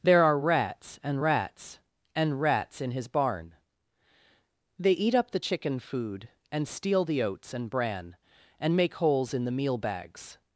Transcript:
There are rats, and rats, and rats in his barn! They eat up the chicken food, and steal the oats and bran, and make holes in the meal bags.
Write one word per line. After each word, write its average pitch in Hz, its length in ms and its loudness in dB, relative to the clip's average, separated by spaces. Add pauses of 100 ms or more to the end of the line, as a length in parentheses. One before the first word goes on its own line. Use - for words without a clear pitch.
There 175 200 8
are 151 160 6
rats, 139 640 0
and 139 200 -2
rats, 143 580 -2 (360)
and 151 260 0
rats 139 400 0
in 127 100 -4
his 120 160 -6
barn! 98 480 -2 (1200)
They 190 140 2
eat 214 200 2
up 247 180 2
the 185 100 -4
chicken 147 400 -4
food, 113 500 -6 (220)
and 151 180 -4
steal 196 340 0
the 151 200 0
oats 98 300 -6
and 120 180 -6
bran, 101 460 -4 (420)
and 165 180 0
make 180 180 0
holes 135 380 2
in 123 120 -2
the 123 60 -2
meal 131 280 -2
bags. 92 580 -8 (180)